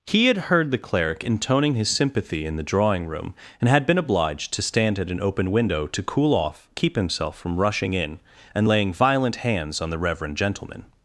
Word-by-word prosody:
He 215 +3 +5
had 210 -11 +3
heard 165 -5 +4
the 125 - 0
cleric 80 -5 -2
intoning 130 +6 +1
his 110 -2 0
sympathy 110 - 0
in 80 0 -5
the 80 - -5
drawing 95 +1 +1
room 80 -1 -9 0.2
and 120 - +3
had 140 +1 +5
been 170 +4 +4
obliged 80 - -1
to - - -1
stand 110 -3 +1
at 95 -2 -4
an 90 - -5
open 95 -1 -1
window 100 -9 +1
to - - -5
cool 145 +1 +2
off - - -2
keep - - 0
himself - - -2
from 85 +1 -5
rushing 100 -2 0
in 85 -1 -3 0.3
and 105 +1 +2
laying 105 -3 +3
violent 130 +3 +2
hands 85 -12 -2
on 80 0 -4
the 80 - -4
reverend 80 -4 -3
gentleman. 100 +1 -4
100 Hz, 205 wpm, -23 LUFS, 85-125 Hz, 0.3 s, He